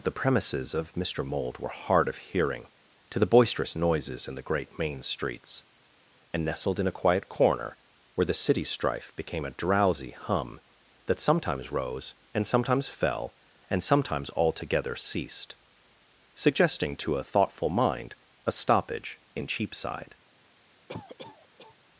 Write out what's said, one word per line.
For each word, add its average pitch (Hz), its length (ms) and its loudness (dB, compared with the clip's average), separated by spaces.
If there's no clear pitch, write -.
The 92 80 0
premises 90 640 0
of 80 220 -4
Mister 87 280 -2
Mould 67 340 -4
were - 180 -6
hard 82 320 4
of - 80 -6
hearing 69 480 -2
to - 100 -2
the 101 60 6
boisterous 117 500 6
noises 80 520 0
in 67 60 -10
the 67 80 -10
great 73 360 -4
main 73 240 -4
streets, - 600 -6
and 82 140 -2
nestled 90 340 0
in 92 60 0
a 92 120 0
quiet 92 300 2
corner, 65 500 2
where 90 120 2
the 82 80 -2
City 104 300 2
strife - 520 -4
became 80 280 -6
a 67 60 -4
drowsy 85 640 0
hum, 64 440 -4
that 92 120 0
sometimes 76 520 0
rose 65 420 -4
and 107 100 2
sometimes 127 420 2
fell 58 460 -2
and 95 100 2
sometimes 131 540 0
altogether 78 600 0
ceased; - 600 -8
suggesting 139 640 2
to 76 180 -2
a 67 80 -2
thoughtful - 460 0
mind 76 440 0
a 110 60 2
stoppage - 680 0
in - 140 -6
Cheapside. - 680 -6